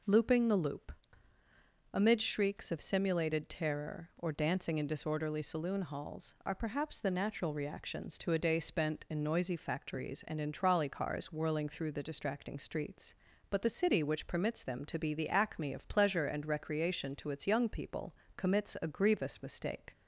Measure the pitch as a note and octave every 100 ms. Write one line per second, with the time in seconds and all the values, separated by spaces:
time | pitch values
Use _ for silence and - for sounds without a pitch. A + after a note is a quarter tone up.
0 | - G#3 A3+ B3 A#3 G3+ D3+ - - -
1 | _ - - _ _ - _ _ _ F#3+
2 | G#3 A#3 - - G3+ - - D#3+ - F#3+
3 | G3 F3 D#3+ D#3 - - D#3 D3 D3 -
4 | E3 - E3 D3 D3+ F#3 - D#3 D3 D3+
5 | D#3 D3+ D#3 D3+ D3+ D#3+ E3+ G3 D3+ C#3+
6 | D#3 F#3 - - - F#3 A3 B3+ D4+ -
7 | G3+ F3+ G#3 - E3 D3 C#3+ - - -
8 | - - - D#3+ E3 D#3+ - - D3+ D#3
9 | - D3+ D3+ E3 F3+ E3+ - C3 - C3
10 | B2+ C3+ - D#3 D3+ D3+ F#3 F3+ C#3+ -
11 | - - - D#3 D#3+ D#3 D3+ - D#3 D3
12 | C#3+ D#3 C#3+ C#3+ - C#3+ - D#3 - -
13 | - - - - _ G3 A#3 - F4 G#3
14 | D3 D3+ - E3+ G#3 - - B2 C#3+ D#3+
15 | D#3 D3+ D#3+ F#3 G#3+ - D3 C3+ - G#3
16 | G3+ F#3+ C#3+ D3 D3 D3+ - D3+ E3+ F#3
17 | C#3 C#3 D3+ C#3+ - A3 A#3 - - -
18 | E3 - - - F#3 G3+ - - D#3+ -
19 | G3+ G#3+ B2+ - C3 - D3+ - - -